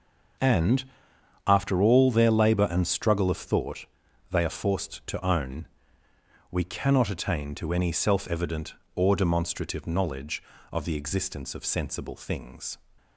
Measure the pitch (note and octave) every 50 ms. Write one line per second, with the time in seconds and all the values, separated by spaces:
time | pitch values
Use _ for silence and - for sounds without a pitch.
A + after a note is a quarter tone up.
0 | _ _ _ _ _ _ _ _ C3 C3 A#2+ F2 E2 F#2 B2+ C3 - - - _
1 | _ _ _ _ _ _ _ _ _ - G2 G2 - - G2 F2+ G2 A2 A#2+ C3
2 | C3 C3 A2+ A#2 A#2 A2+ A2+ A2 A2 A2 A2 G2 G#2 - E2+ F2+ F2+ - - -
3 | - A2 G#2+ F#2+ G2 F#2 F2 - - - G#2+ F2 B1+ C#2 D2 - - _ _ _
4 | _ _ _ _ _ _ F#2 F2 E2+ D#2+ - - - G2+ G2 F#2 - - - -
5 | - - - - - F#2 F2+ D#2+ C#2 C2 C2 D#2 D2+ - _ _ _ _ _ _
6 | _ _ _ _ _ _ _ _ _ _ - F2+ F2 - - - - C#3 C#3 C3+
7 | A#2 F2 F#2+ F#2+ - - F2+ D2 D2 C#2+ D2 - - D#2 F2 F2 F2+ F2 E2 -
8 | - G#2+ G2+ F#2 - - E2+ E2 E2+ D#2 D#2+ D#2 D2+ - - _ _ _ _ F#2
9 | F2+ G2 G2+ F2 G2 F2 E2+ E2+ E2+ - - - E2+ - - D2+ - D#2+ E2 F#2+
10 | F#2+ D#2+ C2+ C2+ C#2+ D2+ - - _ - - - - - - E2+ D2+ E2+ D#2 D2+
11 | D2 C#2+ F2+ F#2+ - - - C#2+ C2+ - - D#2 - - - E2+ D2+ C2+ - -
12 | C#2 C2 B1+ - - - E2+ C#2 B1 B1 C2 C#2 - - - - _ _ _ _
13 | _ _ _